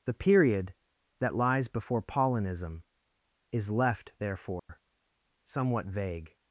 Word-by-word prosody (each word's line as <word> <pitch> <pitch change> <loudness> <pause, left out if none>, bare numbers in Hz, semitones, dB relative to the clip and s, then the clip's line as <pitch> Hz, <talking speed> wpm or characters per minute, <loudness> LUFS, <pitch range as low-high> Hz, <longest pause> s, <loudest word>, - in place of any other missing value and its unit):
The 125 -3 -2
period 120 - +5 0.5
that - - 0
lies 125 +2 +3
before 115 +1 -2
Paulinism 95 -13 -1 0.7
is 110 -4 -2
left, 120 0 0
therefore, 95 -3 -7 0.6
somewhat 125 -5 -1
vague. 95 -5 -6
110 Hz, 100 wpm, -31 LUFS, 95-125 Hz, 0.7 s, period